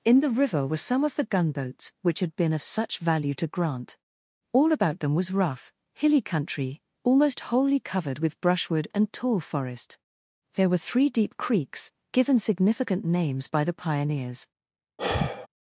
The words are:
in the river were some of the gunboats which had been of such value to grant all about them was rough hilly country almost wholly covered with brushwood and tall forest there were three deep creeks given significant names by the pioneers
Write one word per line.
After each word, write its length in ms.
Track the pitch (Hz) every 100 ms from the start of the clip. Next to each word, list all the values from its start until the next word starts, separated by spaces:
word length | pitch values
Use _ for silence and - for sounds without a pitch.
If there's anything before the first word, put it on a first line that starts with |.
in 180 | 220 254
the 100 | 285
river 340 | 233 277 160
were 160 | 135 156
some 220 | - 254
of 120 | 294
the 140 | - 240
gunboats 640 | 185 160 143 127 - - _
which 200 | 180 160
had 140 | 170
been 180 | - 160
of 100 | 156
such 340 | - - 226 -
value 380 | 170 160 143
to 100 | 139
grant 520 | 156 - 170 127 123 - _ _ _ _ _
all 200 | 254 311
about 280 | 311 175 -
them 140 | 143
was 160 | 151 180
rough 420 | 190 170 127 - _ _
hilly 280 | - 302 294
country 600 | - 160 139 - 131 143 _ _
almost 480 | 247 262 294 - -
wholly 280 | 240 277 277
covered 380 | - 180 151 131
with 240 | 156 -
brushwood 460 | 180 180 - 160 151
and 180 | 202 208
tall 260 | - 254 208
forest 600 | - 151 127 123 - - _ _ _ _ _
there 140 | - 185
were 120 | 180
three 280 | - 247 277
deep 280 | 240 208 -
creeks 540 | - 214 139 - - _ _
given 260 | 247 262 254
significant 680 | - 185 190 226 254 185
names 420 | 160 175 156 131 -
by 160 | 151
the 100 | 151
pioneers 760 | 170 165 147 147 147 123 123 - _ _ _ _ - - - - - - _